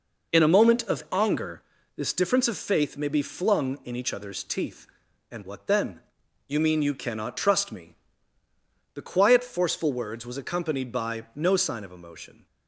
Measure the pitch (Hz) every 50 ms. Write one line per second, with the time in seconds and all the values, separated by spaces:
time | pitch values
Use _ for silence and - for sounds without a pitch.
0 | _ _ _ _ _ _ - 165 160 151 170 202 226 226 233 240 - - 160 131
1 | - - - 185 214 220 170 120 104 87 82 - _ _ _ _ _ _ _ -
2 | 143 - - - 180 - 247 262 240 240 202 - - - 202 156 151 139 - 143
3 | 147 143 139 147 139 - - - 180 214 208 165 139 131 135 139 - 127 120 123
4 | 123 - 123 104 104 101 95 - - - - 196 170 117 - - - _ _ _
5 | _ _ _ _ _ _ 123 113 95 92 101 - _ - 202 208 165 110 87 -
6 | _ _ _ _ _ _ _ _ _ _ 139 151 160 160 160 156 147 143 139 -
7 | - 123 110 110 107 123 - - - 202 196 - - - 113 92 85 - _ _
8 | _ _ _ _ _ _ _ _ _ _ _ _ _ _ _ _ _ _ _ 143
9 | - - - 180 196 226 247 247 247 - - 180 180 160 - - 165 151 127 123
10 | 117 104 110 117 - 120 120 139 123 - 175 180 170 160 143 135 131 123 110 123
11 | 113 113 113 113 113 - _ 143 156 180 196 180 - - 123 110 104 90 92 90
12 | 85 85 82 - - - - - _ _ _ _ _